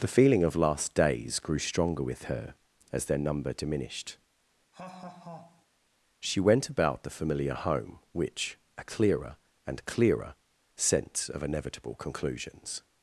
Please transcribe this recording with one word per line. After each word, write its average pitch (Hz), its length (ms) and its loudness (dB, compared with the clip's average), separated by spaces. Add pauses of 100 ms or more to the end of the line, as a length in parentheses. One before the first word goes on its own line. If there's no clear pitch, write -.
The 120 60 0
feeling 123 340 8
of 80 140 4
last 76 400 2
days 62 420 2
grew - 220 0
stronger 85 420 0
with 62 220 -4
her - 320 -6 (360)
as - 140 -2
their 73 140 0
number 71 340 -2
diminished. - 640 -6 (2000)
She - 220 -2
went 107 280 6
about 80 360 0
the - 60 -6
familiar 71 440 -2
home 80 460 -2 (100)
which - 480 -4 (180)
a - 60 -14
clearer 80 540 0 (300)
and 67 180 -8
clearer 80 500 2 (420)
sense - 520 -2
of 73 160 -6
inevitable 65 500 -6
conclusions. - 920 -8 (180)